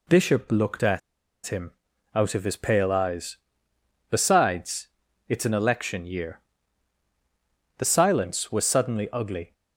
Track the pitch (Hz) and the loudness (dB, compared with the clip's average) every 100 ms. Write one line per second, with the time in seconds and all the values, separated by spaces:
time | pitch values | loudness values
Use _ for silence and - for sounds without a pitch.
0 | - 175 - 135 - 110 107 - 107 95 | 6 4 4 -2 0 0 0 0 0 0
1 | _ _ _ _ - 98 87 _ _ _ | _ _ _ _ -8 -8 -8 _ _ _
2 | _ 110 104 104 98 - - 107 95 95 | _ -2 0 0 -4 -4 0 2 2 0
3 | 92 87 - - _ _ _ _ _ _ | 0 -4 -10 -16 _ _ _ _ _ _
4 | _ - - 190 113 90 - - - _ | _ -2 4 4 4 0 -8 -12 -12 _
5 | _ _ _ - 117 107 110 120 - 95 | _ _ _ -2 0 0 0 0 -4 -10
6 | 87 90 82 - _ _ _ _ _ _ | -6 -6 -6 -10 _ _ _ _ _ _
7 | _ _ _ _ _ _ _ - 127 - | _ _ _ _ _ _ _ -6 0 4
8 | 185 156 90 - - 107 - 139 127 110 | 4 2 -2 -6 -4 -2 0 0 0 -4
9 | 104 120 107 90 85 _ _ | -4 -6 -6 -6 -8 _ _